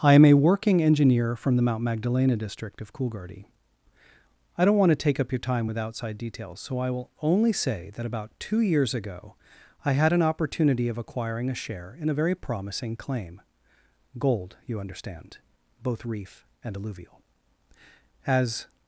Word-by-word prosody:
I 145 -1 +9
am 150 +1 +12
a 145 - +10
working 180 +6 +5
engineer 130 -7 +4
from 125 +1 +1
the - - +2
Mount 120 -1 0
Magdalena 120 +3 +1
district 110 0 -9
of 110 0 -12
Coolgardie. 105 -8 -8 1.1
I 175 - +4
don't 205 +2 +5
want 195 -3 +6
to 160 - +6
take 145 -1 0
up 135 -1 -1
your 130 -2 -2
time 120 -3 -1
with 110 0 -5
outside 110 0 -6
details, 115 -1 -10
so 130 -3 -5
I 130 0 -2
will 125 0 -6
only 190 +9 +3
say 105 - -3
that 120 - -7
about 110 -2 -6
two 220 +3 -1
years 150 - +2
ago 100 -6 -9 0.5
I 140 - +2
had 155 +4 +4
an 175 -1 +4
opportunity 155 -5 +1
of 120 -1 -4
acquiring 120 +1 -5
a 130 - -3
share 90 - -9
in 155 -1 -2
a - - +1
very 160 +5 +1
promising 115 - -6
claim 105 -8 -8 0.8
gold, 120 -10 -1
you 115 -3 -6
understand, 95 -2 -12 0.4
both 120 -2 -4
reef 105 -5 -9 0.2
and 110 -5 -8
alluvial. 100 -4 -11 1.0
As 130 -4 0
125 Hz, 170 wpm, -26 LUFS, 110-145 Hz, 1.1 s, am